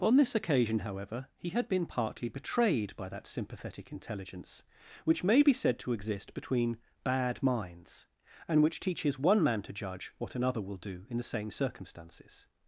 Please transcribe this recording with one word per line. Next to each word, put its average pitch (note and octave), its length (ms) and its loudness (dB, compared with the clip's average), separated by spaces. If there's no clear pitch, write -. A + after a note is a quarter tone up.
On A3+ 160 6
this C#4 160 6
occasion, B2 460 4
however, G2+ 480 -4
he F3 120 -6
had A3+ 200 -2
been F3+ 160 2
partly A#2+ 420 -2
betrayed C3+ 680 0
by F#2+ 140 -8
that G2 180 -10
sympathetic - 640 -8
intelligence, G2 720 -8
which D#3+ 180 2
may A3+ 200 6
be C4 100 6
said B2 260 2
to B2 140 -2
exist G#2 400 -4
between A#2+ 460 0
bad B2+ 400 0
minds, F#2 640 -2
and D#3 160 6
which E3 160 2
teaches D3 400 -2
one F3+ 240 4
man A#2 200 2
to G#2+ 100 -12
judge F#2+ 440 -8
what - 180 -6
another B2 260 0
will F#2+ 160 -6
do F#2 320 -8
in A#2+ 80 -4
the A#2+ 60 -2
same G#2+ 280 -4
circumstances. - 960 -8